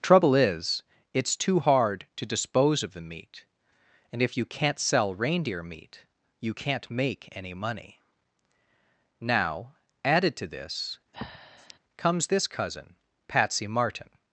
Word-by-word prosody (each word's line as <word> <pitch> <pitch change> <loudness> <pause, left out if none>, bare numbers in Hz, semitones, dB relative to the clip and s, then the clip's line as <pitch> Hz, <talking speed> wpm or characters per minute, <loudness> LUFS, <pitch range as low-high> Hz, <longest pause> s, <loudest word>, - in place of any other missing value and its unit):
Trouble 180 -6 +8
is, 100 -11 +3 0.3
it's 130 -1 +1
too 190 -2 +2
hard 130 - +3
to - - -6
dispose 145 +3 +2
of - - -8
the 85 - -12
meat. 80 -1 -15 0.7
And 120 +1 -4
if 125 - +1
you 115 - 0
can't 145 -1 -1
sell 105 -9 +3
reindeer 155 - -1
meat 85 -1 -16 0.4
you 110 -1 -4
can't 135 +1 -4
make 125 -1 -3
any 95 -1 -10
money. 105 +2 -8 1.2
Now, - - 0 0.3
added - - +4
to - - -7
this, - - -7 1.0
comes 170 -2 +1
this 195 0 +2
cousin, - - -7 0.3
Patsy 105 - +2
Martin." 120 0 -2
120 Hz, 130 wpm, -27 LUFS, 100-145 Hz, 1.2 s, Trouble